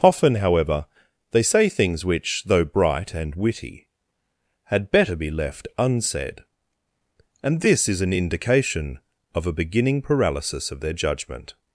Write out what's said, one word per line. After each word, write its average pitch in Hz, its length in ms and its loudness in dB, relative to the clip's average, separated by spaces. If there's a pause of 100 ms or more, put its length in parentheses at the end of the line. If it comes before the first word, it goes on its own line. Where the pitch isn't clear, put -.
Often, 170 320 6
however, 82 500 2 (460)
they 117 120 4
say 214 260 4
things 87 340 0
which 87 420 -2
though 92 200 4
bright 82 480 0
and 78 220 -6
witty - 540 -6 (760)
had 101 300 -2
better 185 240 2
be 78 140 -4
left 78 380 -6 (100)
unsaid, 113 680 -2 (1000)
and 160 180 0
this 208 280 4
is 92 100 -2
an 95 140 0
indication 87 880 -2 (340)
of 87 120 -4
a 87 60 -2
beginning 113 500 -2
paralysis 76 680 -2
of 69 100 -12
their 78 140 -4
judgment. 76 600 -6 (200)